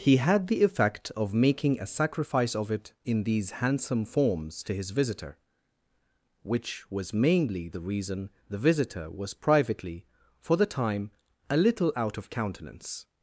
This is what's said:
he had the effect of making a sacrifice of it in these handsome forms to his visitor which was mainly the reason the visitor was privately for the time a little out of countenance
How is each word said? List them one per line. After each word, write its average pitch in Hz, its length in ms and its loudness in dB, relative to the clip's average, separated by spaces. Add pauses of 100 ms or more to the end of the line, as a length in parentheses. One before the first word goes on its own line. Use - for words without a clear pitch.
he 135 160 6
had 180 300 2
the 220 160 4
effect - 520 2
of 104 200 -2
making 139 440 4
a 98 60 -4
sacrifice 139 680 0
of 107 160 -2
it 107 220 -4 (120)
in 110 180 0
these 107 300 0
handsome 127 520 0
forms 95 600 0
to 104 100 -4
his 92 160 -4
visitor 104 480 -4 (1040)
which - 480 -6
was 98 240 -4
mainly 113 540 2
the 85 120 -8
reason 98 500 -4 (180)
the 101 100 -6
visitor 113 540 0
was 95 200 -8
privately 117 760 0 (340)
for 165 160 2
the 202 100 2
time 107 460 -2 (360)
a 143 80 0
little 185 400 2
out 113 220 -2
of - 120 -12
countenance - 760 -8 (160)